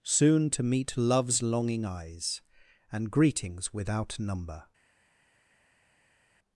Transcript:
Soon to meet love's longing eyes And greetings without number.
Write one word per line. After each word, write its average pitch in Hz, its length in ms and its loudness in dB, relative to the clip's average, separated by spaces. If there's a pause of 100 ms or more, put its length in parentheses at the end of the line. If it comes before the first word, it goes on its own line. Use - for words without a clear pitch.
Soon 151 480 4
to 131 120 -2
meet 131 340 -2
love's 123 460 2
longing 117 420 0
eyes 85 560 -8 (500)
And 107 200 -4
greetings 101 640 0
without 107 460 -4
number. 90 480 -6 (1900)